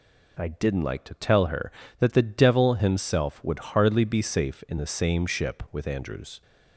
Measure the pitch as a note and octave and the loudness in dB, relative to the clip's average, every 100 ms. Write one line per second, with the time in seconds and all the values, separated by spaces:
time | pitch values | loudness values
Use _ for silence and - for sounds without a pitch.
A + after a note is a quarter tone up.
0 | _ _ _ - F2 D#2+ A2 F#2+ C#2+ C2 | _ _ _ -8 -8 0 0 2 -2 -4
1 | - - - G#2 E2 D2 - - - _ | -10 -10 2 4 4 -2 -8 -14 -20 _
2 | B2 B2+ A2+ G#2 C3 B2 B2+ A2+ G2+ F#2+ | 2 2 0 4 4 6 2 2 2 0
3 | - E2 D2 - - D2+ - G#2+ G#2+ A2 | -2 -2 -2 -4 -6 -6 -2 2 4 4
4 | A2 A2+ - F#2 C#2 - - E2 D2+ - | 0 -2 -2 -2 -2 -6 -8 -6 -6 -2
5 | E2+ E2+ F2 - C#2 - - D2 D2 C2+ | 0 0 -2 -2 -6 -6 -10 -8 -6 -8
6 | B1+ G2+ - - _ _ _ | -8 -12 -14 -18 _ _ _